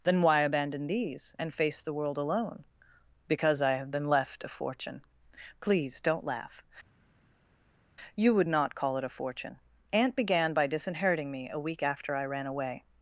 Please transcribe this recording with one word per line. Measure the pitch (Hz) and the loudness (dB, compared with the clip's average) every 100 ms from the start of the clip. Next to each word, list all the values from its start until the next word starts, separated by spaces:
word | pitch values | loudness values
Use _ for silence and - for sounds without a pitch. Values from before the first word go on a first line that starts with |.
"Then | 180 180 | 4 6
why | 170 151 | 6 6
abandon | 147 147 143 143 143 | 4 2 -2 -4 -2
these, | 220 202 - - - | -2 -2 -6 -12 -6
and | 165 | -8
face | - 156 - | 0 0 0
the | - | -6
world | 147 147 139 | -4 -2 -2
alone?" | 147 202 226 - - _ - _ _ _ - | -2 -2 -2 -8 -20 _ -20 _ _ _ -4
"Because | 156 156 147 | 2 2 4
I | 139 | 2
have | 131 135 | 0 -2
been | 143 147 | -4 2
left | 143 131 - | 2 2 -8
a | - | -12
fortune. | - 139 127 - 135 - _ - - - - | -6 -8 -6 -10 -12 -16 _ -20 -20 -20 -6
Please | 208 196 135 - | 0 2 0 -2
don't | - 160 | 0 0
laugh. | 143 120 - - _ - - _ _ _ _ _ _ _ _ _ _ - - - | -2 -6 -6 -16 _ -20 -20 _ _ _ _ _ _ _ _ _ _ -20 -12 4
You | 226 | 4
would | 214 165 | 6 4
not | 156 139 | 2 2
call | - 139 131 | 0 0 0
it | |
a | 131 | -4
fortune. | - 131 123 - - _ _ _ | -6 -8 -6 -12 -14 _ _ _
Aunt | 208 254 | 2 2
began | 262 202 175 160 | 0 2 2 4
by | 156 143 | 2 2
disinheriting | 151 - 160 190 165 139 | 0 -2 0 0 0 -2
me | 135 127 | -8 -6
a | 151 | -6
week | 151 160 | -6 -2
after | 143 139 - | -2 -2 -4
I | 139 | -4
ran | 139 139 135 | -2 -4 -4
away. | 139 131 123 _ _ | -4 -4 -6 _ _